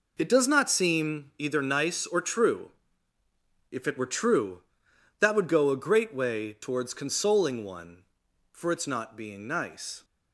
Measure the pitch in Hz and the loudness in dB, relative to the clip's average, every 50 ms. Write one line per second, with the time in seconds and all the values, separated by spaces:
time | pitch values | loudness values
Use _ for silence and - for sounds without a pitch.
0 | _ _ _ - 165 170 226 269 247 254 302 285 254 - - - 185 175 165 160 | _ _ _ -4 2 4 6 4 6 6 4 4 4 2 0 2 2 2 2 2
1 | 156 156 156 151 143 135 _ - 147 147 147 147 135 135 139 143 151 170 175 - | 0 -2 -4 -6 -10 -16 _ -6 -4 0 0 0 0 0 0 0 0 0 -2 -4
2 | - - 175 175 175 - - 226 233 165 107 90 92 - _ _ _ _ _ _ | -6 -2 -2 -2 -2 -2 0 2 2 2 2 0 -6 -16 _ _ _ _ _ _
3 | _ _ _ _ _ _ _ _ _ _ _ _ _ _ - 127 - 147 131 131 | _ _ _ _ _ _ _ _ _ _ _ _ _ _ -12 -6 -6 -6 -4 -4
4 | 127 127 - - - 240 226 151 107 95 90 87 _ _ _ _ _ _ _ _ | -4 -4 -4 0 2 4 4 4 2 0 -8 -14 _ _ _ _ _ _ _ _
5 | _ _ _ _ 202 214 214 214 185 143 165 156 147 139 139 131 127 147 208 220 | _ _ _ _ 2 4 4 2 2 4 4 4 4 4 2 0 0 2 2 2
6 | 233 220 143 131 131 123 113 107 110 107 104 _ - - 127 123 123 123 - - | 2 0 -4 -2 -2 -2 -2 -2 -4 -6 -10 _ -8 -4 -4 -4 -4 -4 -8 -8
7 | 143 139 - - - 208 214 208 180 143 127 117 104 98 92 87 82 85 87 92 | -8 -6 -4 0 2 4 4 4 2 2 -2 -4 -6 -8 -10 -12 -14 -16 -20 -20
8 | _ _ _ _ _ _ _ _ _ _ _ - - 170 170 165 - 151 131 120 | _ _ _ _ _ _ _ _ _ _ _ -6 -4 -4 -2 -2 -4 -4 -4 -4
9 | 113 - 113 110 110 104 101 98 104 120 156 175 135 90 78 - - - - - | -6 -8 -12 -12 -12 -12 -12 -12 -8 -6 -6 -6 -6 -6 -10 -12 -12 -12 -14 -14
10 | _ _ _ _ _ _ | _ _ _ _ _ _